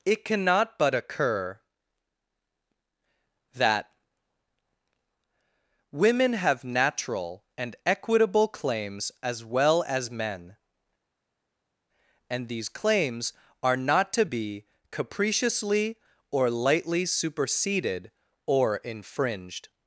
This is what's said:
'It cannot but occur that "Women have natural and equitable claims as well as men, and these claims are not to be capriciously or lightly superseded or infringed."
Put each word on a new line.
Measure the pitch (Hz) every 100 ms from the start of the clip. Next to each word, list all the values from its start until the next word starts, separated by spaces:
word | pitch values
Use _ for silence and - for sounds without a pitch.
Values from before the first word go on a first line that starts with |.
'It | - 214
cannot | - 208 185 185 226 -
but | 147
occur | 127 - - 135 104 92 101 _ _ _ _ _ _ _ _ _ _ _ _ _ _ _ _ _ _ _
that | 123 120 104 - _ _ _ _ _ _ _ _ _ _ _ _ _ _ _ _ _ _ _ _
"Women | 147 208 240 254
have | 226 175 127
natural | 127 123 135 - - 104 87 92 _
and | - 123 -
equitable | - 196 - 226 220 208 214
claims | - 139 113 101 101 - _
as | 123 117
well | 113 123 147 170
as | 165 131 120
men, | 117 110 95 87 101 _ _ _ _ _ _ _ _ _ _ _ _ _ _ _ _ _
and | 123 120
these | 117 110
claims | - 214 214 143 117 117 _ _ _
are | 127
not | 127 131 160 196
to | -
be | 208 117 107 101 _ _ _
capriciously | - 127 - 208 202 240 - 208 208 214 226 _ _ _
or | 143 123
lightly | 117 127 160 165 170 180
superseded | - 160 151 135 - 196 196 117 90 98 _ _ _
or | - 135 120 101
infringed." | 123 110 - - 131 101 90 - - _